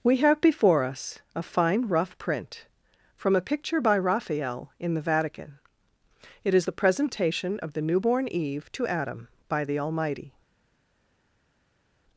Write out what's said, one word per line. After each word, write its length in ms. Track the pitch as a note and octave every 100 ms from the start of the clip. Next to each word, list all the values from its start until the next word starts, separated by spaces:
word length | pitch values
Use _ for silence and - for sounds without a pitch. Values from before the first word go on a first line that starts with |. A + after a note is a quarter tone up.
We 140 | A#3+ B3+
have 240 | D4 D4+
before 420 | E4 - G#3 D#3
us 360 | C3 C3+ - - _
a 80 | -
fine 440 | - - E3+ G#3 A#3
rough 320 | E3 F3+ -
print, 480 | - C#3 - - - _ _ _ _ _
from 180 | G3+
a 60 | F#3+
picture 400 | F#3 D4 - D#4+
by 180 | A3+ G3+
Raphael 720 | F#3 G#3+ - D3+ C3 B2 C#3+ _
in 140 | E3+
the 80 | D#3+
Vatican. 580 | D#3 D#3 D#3+ - D3 C#3+ _ _ _ _ _ _ - -
It 100 | G#3
is 120 | F#3
the 160 | F3 -
Presentation 800 | F#3+ F#3+ C#4+ - E3+ - F3+ G#3
of 160 | D#3
the 60 | D#3
newborn 460 | D#3 F3+ A3+ B3 C4+
Eve 420 | F3 D3 C#3 -
to 140 | - B3
Adam 420 | E3+ C3 A#2 A#2+ _ _
by 160 | D3+
the 160 | C#3+ C#3+
Almighty. 560 | D3 D#3+ D#3 C#3+ C#3 _ _ _ _ _ _ _ _ _ _ _ _ _ _ _ _ _ _